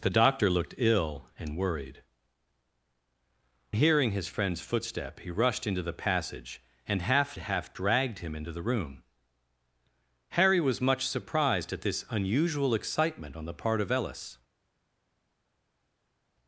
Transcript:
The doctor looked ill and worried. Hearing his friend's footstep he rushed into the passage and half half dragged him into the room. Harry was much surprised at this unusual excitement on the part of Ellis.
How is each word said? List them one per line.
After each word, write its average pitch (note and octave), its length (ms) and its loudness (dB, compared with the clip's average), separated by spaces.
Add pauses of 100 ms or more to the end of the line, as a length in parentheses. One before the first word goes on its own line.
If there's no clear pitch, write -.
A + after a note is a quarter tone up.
The G2+ 80 2
doctor A2+ 400 6
looked F2 300 2
ill F2 460 2 (120)
and D2+ 180 -4
worried. D#2 460 -4 (1700)
Hearing C#3+ 380 4
his G2 160 -2
friend's F#2 340 -2
footstep - 600 -4
he F2+ 100 -8
rushed A2+ 340 0
into F#2 160 0
the E2 200 -6
passage - 600 -2 (260)
and G2 140 0
half C3 380 0
half F#2 340 -4
dragged A2+ 480 0
him D#2+ 160 -6
into D#2 160 -6
the E2 100 -6
room. F2 420 -2 (1300)
Harry F#3 280 4
was C3+ 220 2
much C3 260 2
surprised A#2+ 640 0
at F#2 80 -4
this - 300 -2
unusual C3 640 2
excitement G#2 640 -2
on D#2+ 80 -6
the E2+ 80 -4
part A2 260 0
of G2 100 0
Ellis. A2+ 480 -4 (2000)